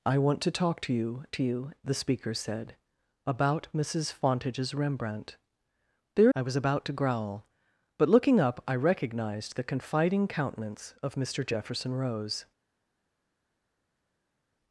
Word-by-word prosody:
"I 130 - +3
want 140 0 +3
to 175 - +2
talk 170 0 0
to 130 - -1
you 115 +4 -2
to 140 - -1
you," 125 +4 -2
the 135 - -1
speaker 130 -4 -1
said, 110 0 -6 0.5
"about 140 +3 +1
Missus 155 0 -1
Fontage's 130 0 -1
Rembrandt." 130 -7 -3 0.8
"There," 215 +4 +9
I - - -1
was 130 +2 -3
about 140 0 +1
to - - -2
growl; 115 -7 -2 0.5
but 150 - +5
looking 245 0 +8
up 125 0 +1
I 130 - 0
recognized 115 - -1
the 125 - -3
confiding 160 +9 +1
countenance 110 - -5
of 140 - -4
Mister 135 +1 -2
Jefferson 120 +2 -3
Rose. 110 -5 -3
130 Hz, 135 wpm, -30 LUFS, 115-145 Hz, 0.8 s, There